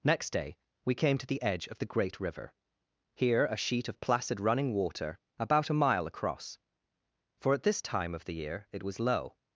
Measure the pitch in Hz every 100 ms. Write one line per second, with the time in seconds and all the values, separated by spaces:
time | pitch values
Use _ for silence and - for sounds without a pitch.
0 | 139 165 - 92 71 - _ _ - 127
1 | 151 135 131 135 117 90 - - 113 113
2 | 95 - 90 - - _ _ _ _ _
3 | _ - 127 117 139 113 - 120 117 -
4 | - 120 - 101 104 127 139 101 90 -
5 | 76 - _ - 113 151 151 151 143 98
6 | 82 - 95 69 - - _ _ _ _
7 | _ _ _ _ 135 139 202 208 - 104
8 | 85 82 - 80 76 90 - 98 98 95
9 | 117 107 65 _ _